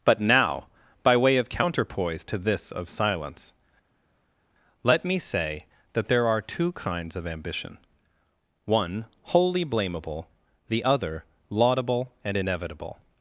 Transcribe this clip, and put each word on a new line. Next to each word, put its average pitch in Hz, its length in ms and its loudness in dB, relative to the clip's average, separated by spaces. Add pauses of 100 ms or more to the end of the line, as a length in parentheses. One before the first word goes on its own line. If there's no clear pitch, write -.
But 117 160 6
now, 107 480 2 (360)
by 123 140 6
way 131 200 4
of 123 120 0
counterpoise 98 760 -2
to - 120 -4
this 98 340 -2
of 87 180 -8
Silence, 85 640 -4 (1300)
let 143 220 4
me 185 140 0
say 78 460 -4 (280)
that 110 160 -2
there 120 180 4
are 110 140 2
two 175 320 -4
kinds 85 440 -6
of 85 80 -8
ambition: 80 540 -8 (880)
one 104 420 0 (160)
wholly 180 400 2
blamable, 90 680 -4 (400)
the 113 140 0
other 101 420 0 (240)
laudable 123 640 2 (100)
and 101 140 -2
inevitable. 85 640 -4 (220)